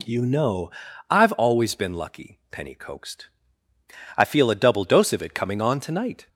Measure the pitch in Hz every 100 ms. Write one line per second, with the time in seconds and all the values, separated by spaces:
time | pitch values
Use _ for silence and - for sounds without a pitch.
0 | - 120 123 143 139 92 85 - - -
1 | - 180 220 214 117 120 110 - 98 87
2 | 80 - - - _ - 71 65 - 69
3 | - - - _ _ _ _ _ _ -
4 | - - 104 151 123 101 127 104 95 147
5 | 214 101 82 - 95 104 110 139 147 170
6 | 247 - -